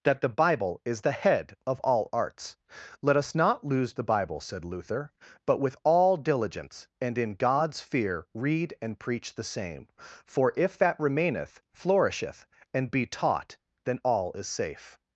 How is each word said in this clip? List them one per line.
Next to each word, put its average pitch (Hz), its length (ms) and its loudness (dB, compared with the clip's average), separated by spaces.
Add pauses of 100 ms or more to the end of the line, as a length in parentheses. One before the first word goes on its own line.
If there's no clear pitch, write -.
That 135 180 2
the 139 80 0
Bible 113 540 2
is 117 180 -4
the 143 100 2
Head 131 440 0 (120)
of 127 140 -2
all 120 300 0
Arts. - 460 -6 (460)
Let 139 140 4
us 143 180 -2
not 170 280 2
lose 131 300 0
the 123 100 -6
Bible, 95 360 0
said 87 260 -10
Luther, 98 460 -6 (340)
but 139 140 2
with 131 240 0
all 180 340 6
diligence 120 720 -2 (120)
and 123 200 -2
in 107 160 -2
God's 139 460 0
fear 95 520 -2
read 156 480 -2
and 113 180 -8
preach - 360 -6
the 117 80 -8
same; 82 460 -8 (360)
for 131 320 2
if 175 220 0
that 175 200 2
remaineth, 143 600 -2 (100)
flourisheth, 170 760 0 (260)
and 131 160 -2
be 123 160 0
taught, - 520 -2 (280)
then 123 180 -2
all 101 300 0
is 95 140 -10
safe. - 500 -8 (180)